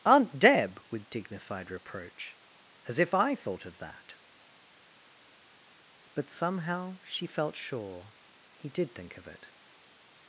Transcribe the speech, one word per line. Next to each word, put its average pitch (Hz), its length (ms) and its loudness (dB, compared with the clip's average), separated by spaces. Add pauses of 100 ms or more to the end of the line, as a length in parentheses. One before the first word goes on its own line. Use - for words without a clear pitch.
"Aunt 226 360 6
Deb!" 123 500 6
with 107 220 -6
dignified 95 580 -6
reproach. - 680 -10 (520)
"As 120 100 -2
if 170 160 4
I 233 220 4
thought 92 320 -6
of 85 100 -14
that." - 380 -16 (2000)
But 147 160 -4
somehow 180 760 -4
she - 220 -6
felt 156 300 -4
sure 98 580 -8 (420)
he 147 140 -10
did 175 240 -4
think 87 240 -14
of 90 80 -18
it. - 220 -18 (800)